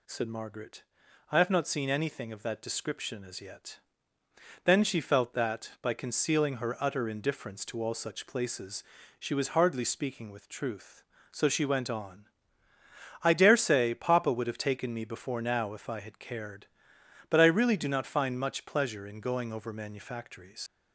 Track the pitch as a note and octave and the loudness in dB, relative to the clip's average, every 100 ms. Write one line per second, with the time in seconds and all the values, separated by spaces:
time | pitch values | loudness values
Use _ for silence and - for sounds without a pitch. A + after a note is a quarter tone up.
0 | - - A2+ A2+ A2 G#2+ - - _ _ | -14 -6 -6 -4 -10 -12 -16 -18 _ _
1 | _ _ _ D#3 F3 F#3 - D3+ C3+ C#3 | _ _ _ 2 4 2 0 -4 0 0
2 | D#3+ - A2+ G#2+ A#2 G#2+ - - - D3 | -2 -6 -10 -6 -6 -6 -6 -6 -6 -6
3 | - A2 F#2+ F#2 F#2+ G2 - - _ _ | -8 -10 -12 -14 -14 -14 -16 -18 _ _
4 | _ _ _ _ - - - F#3+ G#3 E3+ | _ _ _ _ -20 -2 4 4 4 0
5 | - C3+ B2 B2 A2+ A2+ - - B2 A#2 | 2 2 2 0 0 -2 -10 -6 -4 -4
6 | B2+ - - D#3 D3 C3 A#2 B2 C#3+ C3+ | -4 -4 0 2 2 -2 -4 -2 -2 0
7 | A#2 G#2+ A#2 C3+ G#2+ G2 - A#2 A2+ A2+ | -4 -2 -2 -4 -12 -10 -8 -4 -4 -4
8 | A2 - - B2+ A#2+ - G2 G#2+ - - | -8 -10 -8 -4 -4 -6 -10 -12 -14 -20
9 | - _ - C#3 C3+ D#3+ F3+ C3+ A#2+ - | -20 _ -4 -2 2 4 4 2 -4 -4
10 | C#3 - A2 G2+ _ - C3+ G2+ - - | -6 -6 -14 -14 _ -6 -6 -6 -14 -20
11 | _ _ _ - D3+ - C#3 C3+ B2 A2+ | _ _ _ 0 0 2 0 0 -2 -6
12 | G2 F#2+ G#2 _ _ _ _ _ _ - | -8 -16 -20 _ _ _ _ _ _ -20
13 | - - E3+ E3 F#3+ A3+ - C#3+ A#2+ A#2+ | -20 0 2 8 8 8 6 4 4 0
14 | - E3+ D#3 A#2+ A#2+ - C#3 C3 B2 A2+ | 4 4 4 0 -2 -2 -2 -2 -4 -6
15 | A2 A2+ - A#2+ A#2 A#2+ G#2+ G#2 - A2 | -6 -8 -6 -4 0 0 -2 -6 -8 -8
16 | G2+ _ - A#2 G#2+ G2 - _ _ - | -10 _ -10 -8 -8 -14 -20 _ _ -20
17 | _ - - D#3 E3 E3+ A#3+ G3+ C#3+ C3+ | _ -20 2 8 8 8 2 2 0 -2
18 | - D3+ C3+ B2+ C3+ - - D3+ C3+ G#2 | -2 -2 0 -2 -4 -6 -4 -2 -2 -4
19 | G2+ G#2+ B2 B2 A#2+ A2 A2+ A2 G#2+ G#2 | -10 -6 -4 -2 -4 -6 -8 -8 -10 -12
20 | - A#2+ - - F2+ - - _ _ | -10 -12 -12 -18 -18 -14 -16 _ _